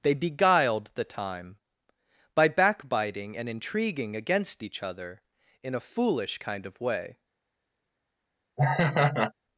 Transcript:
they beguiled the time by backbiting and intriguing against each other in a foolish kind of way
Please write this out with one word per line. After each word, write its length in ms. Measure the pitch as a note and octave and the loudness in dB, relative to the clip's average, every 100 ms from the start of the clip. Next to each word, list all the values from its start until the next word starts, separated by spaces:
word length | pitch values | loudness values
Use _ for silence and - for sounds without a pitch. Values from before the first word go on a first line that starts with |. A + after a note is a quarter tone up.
they 100 | D3 | 2
beguiled 760 | C#3+ E3+ C#3+ F#3+ F3+ C3 G#2+ G#2+ | 2 -2 4 6 6 4 0 -4
the 80 | - | -8
time 540 | A2+ - G2 F2+ F2+ G#2 _ _ _ _ _ _ _ | -6 -6 -6 -8 -12 -18 _ _ _ _ _ _ _
by 140 | - D#3+ | 4 4
backbiting 880 | E3+ F#3+ G#3+ C3+ A2+ G#2+ G2+ G2+ A2 | 6 2 2 -2 -2 -2 -6 -10 -8
and 120 | A#2 | -8
intriguing 680 | A2+ - G#3 A3+ D3 A2 | -8 -4 -2 -2 -4 -6
against 480 | G#2+ A2 F#3+ G3 - | -6 -2 -2 -2 -8
each 200 | G#2+ - | -10 -8
other 400 | F#2+ F#2 F2+ F#2 _ _ _ _ | -8 -8 -12 -14 _ _ _ _
in 120 | C3 | -6
a 60 | B2+ | -6
foolish 580 | - - A#3+ C#3 G2 - | -4 0 2 2 -2 -6
kind 280 | - G2+ | -6 -8
of 140 | G2 - | -8 -6
way 400 | A#2+ G2+ F2 - _ _ _ _ _ _ _ _ _ _ _ _ _ - C#3 - D#3+ D#3+ C#3+ C3 A2 _ _ | -2 -2 -6 -14 _ _ _ _ _ _ _ _ _ _ _ _ _ 0 0 2 0 2 2 2 -4 _ _